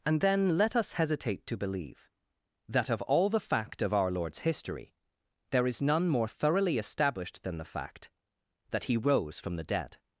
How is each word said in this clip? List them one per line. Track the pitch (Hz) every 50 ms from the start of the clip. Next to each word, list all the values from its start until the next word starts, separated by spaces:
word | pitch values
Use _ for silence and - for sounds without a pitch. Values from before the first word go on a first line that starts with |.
| _
And | 165 160 151
then | 170 196 196 196 196 190 165
let | 165 208 220 -
us | 247 208 - -
hesitate | - 160 147 156 143 - 123 101 - _
to | - 120
believe, | 95 104 95 98 92 80 65 - - - _ _ _ _ _ _ _ _ _ _ _ _
that | - 113 127 110 -
of | 120 104 -
all | - 135 165 185 202
the | 196 220
fact | - - 151 117 107 - - -
of | 113 95 104
our | 101 95 92
Lord's | 92 90 85 80 - -
history, | - 165 160 - - - 80 65 53 - _ _ _ _ _ _ _ _ _ _ _ _
there | - 127 123
is | 127 120 -
none | 143 143 151 165 180 175
more | 147 120 113
thoroughly | 107 - - - 151 165 196 196 185 151
established | 113 104 - - - 151 143 127 98 90 - - - -
than | 92 85
the | 80 78
fact, | - - 76 67 - _ - - - _ _ _ _ _ _ _ _ _ _ _ _
that | - 104 -
He | - 120
rose | 113 110 139 143 117 85 76 76 -
from | - 95 90
the | 82 80
dead. | - 101 90 73 - - _ _ _ _ _